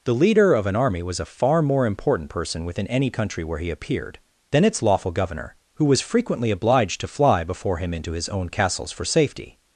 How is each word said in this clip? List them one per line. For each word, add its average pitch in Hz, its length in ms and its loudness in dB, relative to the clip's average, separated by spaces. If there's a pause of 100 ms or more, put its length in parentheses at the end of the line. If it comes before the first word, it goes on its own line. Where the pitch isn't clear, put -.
The 123 120 0
leader 196 400 4
of 104 100 0
an 98 100 0
army 107 280 0
was 90 160 -6
a 85 60 -4
far 151 360 0
more 139 240 2
important 101 460 -2
person 82 340 -6
within 87 220 -4
any 127 240 0
country 98 320 -4
where 80 160 -4
he 85 100 -4
appeared, - 480 -6 (320)
than 151 160 4
its - 160 0
lawful 95 300 2
governor, 85 440 -4 (200)
who 156 100 0
was 139 160 4
frequently 160 480 0
obliged 107 520 2
to - 60 -8
fly 117 360 2
before 90 340 -2
him 87 160 -4
into 82 200 -6
his 85 160 -6
own 92 200 -4
castles - 420 -2
for - 140 -10
safety. - 540 -2 (160)